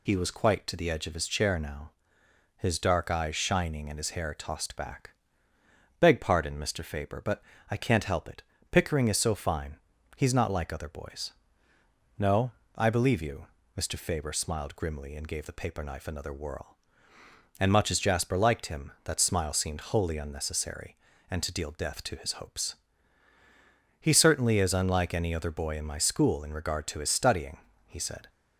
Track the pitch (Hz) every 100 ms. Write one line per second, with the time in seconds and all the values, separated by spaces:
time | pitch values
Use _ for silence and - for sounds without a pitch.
0 | - 95 90 - 113 98 - 82 85 80
1 | - 80 - - 104 87 76 71 76 _
2 | _ _ _ _ _ _ 95 80 95 87
3 | - 85 78 78 - 95 85 76 73 73
4 | 76 - 80 76 - 78 - - 71 -
5 | - _ _ _ _ _ _ _ _ _
6 | 170 127 - 87 73 71 76 - 80 78
7 | 71 - - 104 - - - 104 - 113
8 | - 85 - - _ _ _ 180 175 147
9 | 117 98 117 107 - 78 69 - _ _
10 | _ - 135 127 107 95 80 78 76 -
11 | - - - _ _ _ _ _ _ _
12 | _ - 101 101 123 - _ - 113 117
13 | 127 104 78 69 - _ _ - - -
14 | - 80 73 - - 80 73 - 85 73
15 | 69 76 80 78 - - 90 - 73 67
16 | - 73 73 71 73 65 - _ _ _
17 | _ - - - _ - 95 104 - 90
18 | 101 87 - 92 110 113 - 76 69 -
19 | - 80 - 92 78 - 80 76 - 113
20 | 90 78 73 69 - - - - - _
21 | _ _ _ 90 - - 76 73 80 -
22 | - - - - - - - - _ _
23 | _ _ _ _ _ _ _ _ _ _
24 | 160 147 170 147 120 107 95 92 92 92
25 | 90 85 85 82 85 78 80 78 76 76
26 | - - 139 76 73 78 78 76 - 78
27 | 73 - 123 95 69 78 _ _ _ 85
28 | - - - _ _